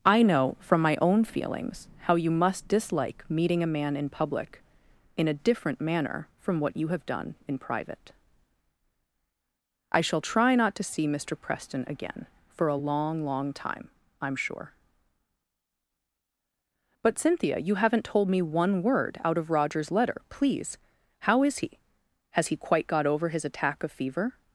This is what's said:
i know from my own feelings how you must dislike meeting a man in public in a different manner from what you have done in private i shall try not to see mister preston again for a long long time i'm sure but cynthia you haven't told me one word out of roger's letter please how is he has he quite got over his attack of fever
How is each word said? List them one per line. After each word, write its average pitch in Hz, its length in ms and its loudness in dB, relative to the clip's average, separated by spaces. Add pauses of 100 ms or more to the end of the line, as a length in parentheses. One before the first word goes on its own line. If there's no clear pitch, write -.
i 214 200 6
know 147 360 4
from 165 220 4
my 156 200 4
own 202 240 4
feelings - 640 -6 (120)
how - 160 4
you 165 160 2
must 175 360 2
dislike 180 640 -2
meeting 170 320 0
a 165 120 0
man 147 220 -2
in 143 140 -4
public - 540 -6 (520)
in 160 120 0
a 156 60 0
different 165 460 -2
manner 160 480 -4 (120)
from 175 200 -2
what 147 160 -2
you 156 120 -2
have 165 180 -4
done - 300 -6 (120)
in 135 120 -6
private - 520 -8 (1800)
i 165 100 4
shall 160 200 0
try 240 360 2
not 226 220 2
to 196 80 -4
see 156 220 -2
mister 147 280 -4
preston - 540 -6
again - 380 -10 (200)
for 165 220 -2
a 143 80 0
long 147 500 -2
long 139 300 -4
time - 340 -10 (300)
i'm 139 160 -4
sure - 380 -10 (2250)
but 226 160 2
cynthia 320 420 0
you 190 160 0
haven't 220 280 2
told 202 240 2
me 185 140 2
one 170 400 0
word 196 420 0
out 165 140 0
of 160 140 -4
roger's 151 400 0
letter 220 360 0
please - 500 -2 (420)
how 247 240 4
is 285 160 0
he - 180 -8 (540)
has 170 160 0
he 156 100 -2
quite - 300 0
got 151 180 0
over 151 240 0
his 156 160 -4
attack 143 360 -4
of 151 120 -6
fever 165 420 -4 (200)